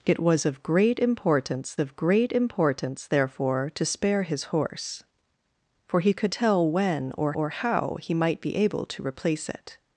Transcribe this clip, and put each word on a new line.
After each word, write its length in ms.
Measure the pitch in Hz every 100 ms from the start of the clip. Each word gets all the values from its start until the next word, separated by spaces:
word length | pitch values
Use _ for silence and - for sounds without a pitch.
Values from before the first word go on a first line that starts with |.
It 140 | - 170
was 260 | 170 160
of 180 | 156 139
great 360 | - 165 220 240
importance 760 | 240 233 185 143 - 131 - -
of 180 | 139 -
great 360 | 165 208 247
importance, 760 | 247 240 - 156 131 131 131 -
therefore, 640 | 147 131 - 131 131 139
to 100 | -
spare 380 | 160 - 202 202
his 220 | 175 143
horse, 600 | - 165 135 - - - _ _ _ _ _ _ _ _ _
for 140 | 175
he 120 | 190
could 220 | 196 202
tell 380 | - 233 190 160
when 420 | 170 196 147 131 -
or 160 | 151
or 160 | 147 151
how 500 | - 240 202 139 -
he 140 | -
might 260 | 165 165 -
be 160 | - -
able 300 | 208 - -
to 200 | - 139
replace 440 | - 170 156 -
it. 280 | - - - _